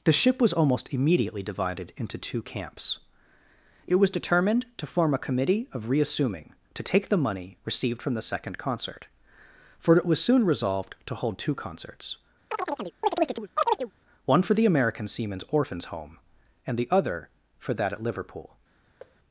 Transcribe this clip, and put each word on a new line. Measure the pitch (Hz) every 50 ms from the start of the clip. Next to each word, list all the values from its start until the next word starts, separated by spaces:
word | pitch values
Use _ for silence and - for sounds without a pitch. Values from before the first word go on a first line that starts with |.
| _
The | 165
ship | 151 - - 254 262 -
was | 254 208 -
almost | 170 156 143 127 123 - - -
immediately | 123 135 151 180 151 110 104 110 104 95
divided | 104 95 104 95 90 92 85 90 - -
into | - 117 - -
two | - - - - 117
camps. | - - - 107 87 - _ - - - - - _ _ _ _ _ _ _ _ _ _ _ _ _ _ _ _ _
It | - 180
was | 190 196 185
determined | - 175 - - 180 175 185 202 226 240 240 - _
to | - -
form | - - 175 165 151 143
a | 127
committee | - - 127 127 131 - 196 220 247 - -
of | 120 107 113
Reassuming | 135 151 147 - - - 143 120 95 82 - - - _ _ _ _
to | -
take | - - - 202 202 -
the | 214
money | 180 143 113 98 92 90 95 - _ _
received | 151 - - - 120 120 113
from | - 143 123
the | 110
second | - - 104 - - 104 92 -
concert; | - 135 123 - - 92 85 - - - _ _ _ _ _ - - - - - - - -
for | - - - 165
it | 175 -
was | 175 165 -
soon | - - 254 262 226
resolved | 180 143 - 117 98 95 98 92 - - _ -
to | - 123
hold | - - 117 98
two | - - -
concerts, | 139 - - 90 80 - - - - _ - - - - _ _ _ _ _ _ 440 427 370 - 285 - - - _ _ - 415 - 349 330 - 226 - 220 - _ - 554 466 453 - 247 208 _ _ _ _ _ _ _
one | - 131 165
for | 185 - 214
the | 208 226
American | 214 170 139 123 113 - - 107
Seamen's | 98 - - 113 104 98 92 - -
Orphans' | - 151 131 - - 87 -
Home | - - 82 76 73 82 - _ _ _ _ _ _ _ _ _
and | - 120
the | 113 120 -
other | 185 190 156 117 87 82 - _ _ _ _ _ _ _
for | - - 123
that | 107 107 95
at | 95 -
Liverpool. | 110 117 107 - - - - 85 76 - _ _ _ _ _ _ _ _ _ _ - _ _ _ _ _